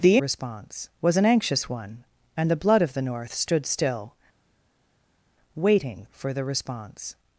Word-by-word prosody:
The 180 +2 +8
response 125 -6 -2
was 170 +2 +3
an 200 - +5
anxious 220 - +3
one, 115 -1 -10 0.3
and 160 +1 0
the 170 - +3
blood 210 +8 +5
of 160 -7 0
the 135 - -3
North 120 -2 -6
stood 160 -6 0
still, 115 -4 -2 1.4
waiting 155 - +1
for 135 0 -6
the 135 0 -4
response. 130 -5 -6
135 Hz, 145 wpm, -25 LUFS, 120-170 Hz, 1.4 s, The